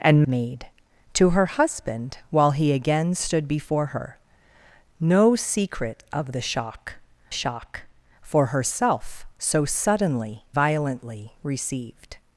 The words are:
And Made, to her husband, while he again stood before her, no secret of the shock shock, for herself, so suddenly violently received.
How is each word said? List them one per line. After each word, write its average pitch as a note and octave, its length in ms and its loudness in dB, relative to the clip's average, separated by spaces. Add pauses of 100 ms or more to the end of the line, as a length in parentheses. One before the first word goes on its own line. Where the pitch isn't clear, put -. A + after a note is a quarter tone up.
And D3+ 240 6
Made, B2 420 -4 (460)
to F#3 160 6
her F#3 160 4
husband, C3 720 -4 (120)
while D3 220 4
he D3 200 2
again D3+ 420 0
stood D#3+ 340 -2
before D3 400 -2
her, - 300 -8 (800)
no G3 380 6
secret - 680 -4 (100)
of C#3 180 -4
the B2+ 100 -4
shock - 520 -8 (380)
shock, - 500 -8 (400)
for C#3+ 280 2
herself, - 760 -2 (120)
so - 260 0
suddenly C#3+ 880 -2
violently C3+ 800 -2 (100)
received. B2+ 760 -8 (180)